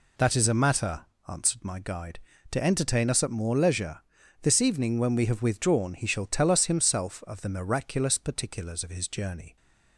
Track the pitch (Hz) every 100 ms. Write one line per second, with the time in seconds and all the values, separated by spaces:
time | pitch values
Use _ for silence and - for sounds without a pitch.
0 | _ - 127 127 113 113 139 135 98 80
1 | - _ - 87 - - 95 92 92 87
2 | 85 - - - - 123 143 175 147 120
3 | 117 123 139 117 110 127 175 117 90 78
4 | _ _ _ _ 151 - 254 165 117 117
5 | 123 120 117 107 117 104 180 143 92 92
6 | 110 - 98 - 156 180 - 165 - 113
7 | 92 - - 104 101 92 90 131 - 135
8 | 131 - - - 110 - 87 90 87 90
9 | 90 - 98 85 - _ _ _ _